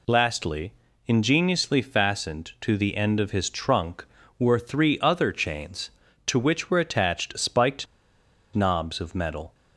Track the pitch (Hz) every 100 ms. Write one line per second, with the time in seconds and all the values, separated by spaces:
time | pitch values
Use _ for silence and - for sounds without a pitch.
0 | - 117 120 - 85 76 92 - _ _
1 | - 117 110 151 180 180 - 139 - -
2 | 101 101 - 78 82 - - 104 101 104
3 | 104 107 101 101 - - - 120 85 85
4 | - _ - _ 120 120 120 139 156 127
5 | 143 175 131 - - 76 73 95 - _
6 | _ _ - 131 131 165 - 180 165 -
7 | 92 85 - - - - 127 135 - _
8 | _ _ _ _ _ 104 95 85 82 -
9 | 82 92 82 76 78 _ _